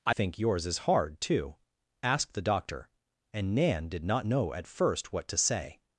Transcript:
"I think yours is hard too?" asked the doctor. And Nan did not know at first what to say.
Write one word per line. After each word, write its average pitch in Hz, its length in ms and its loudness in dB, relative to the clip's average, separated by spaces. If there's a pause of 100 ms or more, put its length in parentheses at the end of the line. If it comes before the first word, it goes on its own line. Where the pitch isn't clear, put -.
"I 117 120 4
think 101 280 2
yours 98 300 2
is 85 180 -4
hard 80 360 2
too?" 78 340 -2 (480)
asked 131 300 0
the 104 80 -4
doctor. 90 500 -2 (420)
And 101 220 0
Nan 107 340 2
did 85 140 -6
not 104 240 0
know 110 280 0
at 87 140 -8
first - 460 -2
what 90 160 -4
to 95 80 -4
say. 90 420 -2 (200)